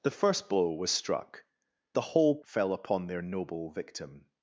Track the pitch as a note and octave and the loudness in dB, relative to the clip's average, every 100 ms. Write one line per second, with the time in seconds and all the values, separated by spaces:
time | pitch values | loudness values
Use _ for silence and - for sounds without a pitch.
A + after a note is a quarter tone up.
0 | C#3 - G3+ F#3+ - G2 F2 D#2+ F2+ - | 0 4 2 2 0 2 2 0 -2 -2
1 | - D2 - - _ _ _ _ _ C3 | -2 -4 -4 -20 _ _ _ _ _ -4
2 | - E3 D#3 D3 - A2+ G2 F#2+ - F#2+ | 2 4 4 2 -2 0 0 -2 -2 -2
3 | F2+ F2+ F2 F#2+ F2 E2 E2 D#2+ D#2+ - | -2 -6 -4 -6 -4 -6 -8 -8 -10 -12
4 | D2+ C#2+ _ _ | -14 -16 _ _